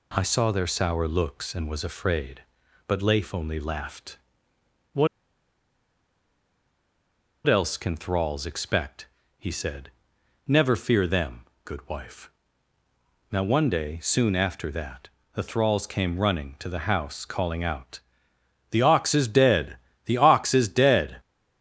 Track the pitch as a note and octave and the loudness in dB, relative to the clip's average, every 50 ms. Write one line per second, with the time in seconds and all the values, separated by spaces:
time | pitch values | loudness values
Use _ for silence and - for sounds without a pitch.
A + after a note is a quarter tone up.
0 | _ _ - G2 G2 - - B2+ A#2 A2 G2+ G2 F2+ E2 - - F#2+ E2+ E2+ E2 | _ _ -4 -2 -2 0 0 0 0 0 0 -2 -2 -2 -2 -2 -2 -2 0 -2
1 | E2 D#2+ D#2+ F2+ E2 D2 - _ - - - F2 D#2+ D2+ D#2 D#2 - F2 - - | -2 0 0 0 -2 -2 -4 _ -12 -8 -6 -6 -6 -6 -6 -6 -8 -10 -10 -4
2 | - G2 E2+ D#2 C2+ C2+ C2+ - - _ _ _ _ _ _ _ _ - G2+ F#2 | -2 -2 -2 -2 -4 -8 -16 -20 -20 _ _ _ _ _ _ _ _ -2 -2 0
3 | G2 G#2 A2 G#2+ F#2 - - F2+ D#2+ D#2 D#2+ D#2 D2 D#2+ D#2 D2 C#2+ D2 - - | 2 2 2 2 0 -2 -6 -6 -4 -4 -6 -4 -4 -4 -6 -6 -8 -10 -14 -16
4 | _ - - _ _ _ _ _ _ _ _ _ _ _ _ _ _ _ _ C#3 | _ -18 -20 _ _ _ _ _ _ _ _ _ _ _ _ _ _ _ _ 0
5 | D3 - _ _ _ _ _ _ _ _ _ _ _ _ _ _ _ _ _ _ | 0 0 _ _ _ _ _ _ _ _ _ _ _ _ _ _ _ _ _ _
6 | _ _ _ _ _ _ _ _ _ _ _ _ _ _ _ _ _ _ _ _ | _ _ _ _ _ _ _ _ _ _ _ _ _ _ _ _ _ _ _ _
7 | _ _ _ _ _ _ _ _ - D3 A#2 G2+ F2 - - - - F#2+ E2 D2+ | _ _ _ _ _ _ _ _ 0 2 2 2 2 -2 -6 -6 -4 -4 -4 -4
8 | - - F2+ F2 E2 D2+ D2 C#2+ C#2+ E2 D2+ - - - - F2+ D2 - _ - | -4 -2 0 0 0 -2 -4 -6 -8 -8 -8 -8 -4 -2 -2 -2 -2 -6 _ -20
9 | - _ _ _ _ _ _ _ - F#2+ F2 - - E2 C#2+ C2+ C2+ - _ _ | -20 _ _ _ _ _ _ _ -8 -8 -8 -6 -6 -8 -8 -8 -18 -20 _ _
10 | _ _ _ _ _ _ _ _ _ - C3+ D#3 D3 B2+ A#2+ G2+ - - A#2+ G#2 | _ _ _ _ _ _ _ _ _ 0 2 2 4 2 0 0 2 2 2 2
11 | F#2 E2 F#2+ F2+ D#2+ B1 A#1+ B1 - _ _ _ _ - D2+ C#2+ - - D#2 D2 | 2 2 0 0 0 -2 -8 -16 -20 _ _ _ _ -12 -12 -12 -10 -10 -10 -10
12 | C#2+ - - - - - _ _ _ _ _ _ _ _ _ _ _ _ _ _ | -10 -14 -18 -20 -20 -20 _ _ _ _ _ _ _ _ _ _ _ _ _ _
13 | _ _ _ _ _ _ - G2 G2 F#2+ B2 D3+ D#3 B2+ F#2 E2 D2+ D2+ D#2+ E2+ | _ _ _ _ _ _ -2 -2 0 2 2 2 2 2 0 -2 -4 -6 -8 -8
14 | - - - B2+ A#2+ G#2+ F#2+ F2+ G2 F#2 - - - D2+ D2 E2 D2+ C2+ B1+ - | -4 -2 0 2 2 2 2 2 0 0 -2 -6 -8 -6 -6 -6 -8 -8 -12 -16
15 | - - _ _ _ _ _ - G2 - - A2+ A2 G#2+ G#2+ G2+ - - - G#2 | -20 -20 _ _ _ _ _ -8 -8 -4 -2 0 2 2 2 0 -2 -4 -4 -2
16 | F#2 F2 E2+ F2+ G#2 G#2 F#2 D#2+ C#2 C#2 C#2 _ - F#2 E2+ E2+ - A2 G#2 E2+ | -2 -2 0 0 0 0 0 -2 -6 -10 -14 _ -10 -8 -8 -6 -2 0 0 -2
17 | D2+ C#2+ - - - _ - - F#2 E2+ E2 E2+ E2+ E2+ D#2 C#2 - _ - - | -2 -6 -10 -14 -12 _ -4 -2 -2 -2 -2 -2 -2 -2 -4 -4 -10 _ -20 -20
18 | _ _ _ _ _ _ _ _ _ _ _ _ _ _ - A2+ B2 D3 D#3+ C#3+ | _ _ _ _ _ _ _ _ _ _ _ _ _ _ 0 2 4 6 4 4
19 | - - - D3 C3+ A2+ G#2 C3+ C3 B2+ G#2+ E2 C#2 - - - _ _ _ _ | 2 2 0 2 0 4 6 6 8 8 6 4 2 -4 -10 -20 _ _ _ _
20 | _ - A#2 B2 C3+ D#3 C#3+ - - - - C3 A#2+ G2 - B2 C3 C#3 B2+ F#2+ | _ -2 2 6 8 8 8 6 4 2 4 4 4 4 2 4 6 6 6 4
21 | D2+ C2 - - _ _ _ _ _ _ _ _ | 2 -2 -8 -18 _ _ _ _ _ _ _ _